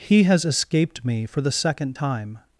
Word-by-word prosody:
He 210 0 +6
has 180 -3 +4
escaped 160 -1 0
me 115 -2 -3
for 145 +6 -4
the 145 0 -1
second 145 -3 -2
time. 120 -7 -6
145 Hz, 185 wpm, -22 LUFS, 125-165 Hz, -, He